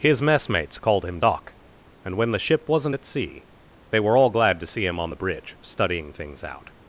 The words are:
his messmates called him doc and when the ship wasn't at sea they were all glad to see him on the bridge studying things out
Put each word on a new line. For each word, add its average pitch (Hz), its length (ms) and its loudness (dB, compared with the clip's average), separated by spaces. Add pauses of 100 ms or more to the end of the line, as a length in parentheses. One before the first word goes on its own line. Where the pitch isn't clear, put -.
his 147 180 4
messmates 131 600 0
called 101 260 2
him 87 140 -8
doc 85 400 0 (480)
and 92 100 -6
when 117 160 0
the 107 80 0
ship - 300 -2
wasn't 147 260 0
at - 140 -8
sea 71 400 -8 (420)
they 110 100 0
were 107 160 4
all 131 140 8
glad 101 320 2
to 80 60 -8
see 107 180 -4
him 87 160 -2
on 82 100 -2
the 82 60 -8
bridge 92 460 -6
studying 87 520 -4
things 73 300 -12
out 69 280 -14 (180)